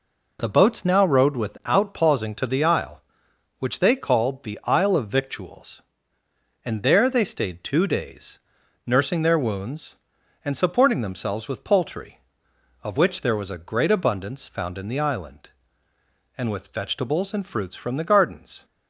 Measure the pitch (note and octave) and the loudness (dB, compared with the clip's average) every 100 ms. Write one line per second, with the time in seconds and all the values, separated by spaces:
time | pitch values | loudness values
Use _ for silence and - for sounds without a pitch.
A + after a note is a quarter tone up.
0 | _ _ _ - A2+ C#3 G#3+ - F3+ F#3+ | _ _ _ -8 0 4 4 4 0 2
1 | F#3+ C3+ C#3 C#3 G#2 - - D#3 G#3 - | 4 4 4 2 -4 -6 0 0 0 2
2 | D#3+ C3+ G#2+ G#2 B2 C3 D#3 D#3 C#2+ D2 | 2 2 -2 -4 -2 0 2 0 -2 -14
3 | _ _ _ _ _ _ B2+ - F#3+ C4 | _ _ _ _ _ _ -6 2 2 2
4 | - A#2+ A#2+ C3+ A2 G#2+ - C#3 G3+ F3 | 2 2 2 -2 -8 -6 0 2 4 2
5 | G#2 C3+ C3 - F#2 - - - _ _ | 2 -2 -2 -12 -12 -14 -18 -20 _ _
6 | _ _ _ _ _ _ B2+ A2 A#2+ F3+ | _ _ _ _ _ _ -6 -2 2 4
7 | B3 B3+ G#3 - G2+ E2+ - D3 F#3+ A2+ | 4 0 -2 -4 -6 -6 -2 0 2 -2
8 | D2 - - - _ _ _ _ - B2+ | -4 -14 -18 -18 _ _ _ _ 0 2
9 | C#3+ E3 D#3+ E3 A#2+ G2 G2+ D#3 - - | 2 0 2 2 0 -2 -6 -8 -12 -16
10 | _ _ _ _ C#3+ C#3 F3+ G#3 C4 F3+ | _ _ _ _ -6 0 0 4 4 4
11 | G2+ F#2 A2 G#2 - B2+ - G3 E3 - | -2 -4 -4 -4 -6 -8 2 2 2 -8
12 | B1+ _ _ _ _ _ _ _ A2 G2+ | -14 _ _ _ _ _ _ _ -6 0
13 | F#3 - B2+ G#2+ F#2+ F2 E2+ A2+ E3 G#3 | 0 2 -2 -2 -4 -10 -4 0 2 2
14 | C3 G2+ F#2+ C3 - - F2+ F2+ G2+ C3 | 2 0 -6 -10 -10 -6 -6 -6 -6 -4
15 | D3+ A2+ D2+ D2 - _ _ _ _ _ | -2 -4 -8 -16 -20 _ _ _ _ _
16 | _ _ _ - A#2+ G2+ - - G2 - | _ _ _ -6 -4 -4 -6 -8 -6 -6
17 | A#2+ D#3 F#3+ G#3 F#3+ A#2 F#2 - - C3+ | -2 -2 -2 -6 -4 -4 -4 -6 -6 -4
18 | E3 G#3 D3+ F2 - - _ _ | 4 4 4 -2 -14 -16 _ _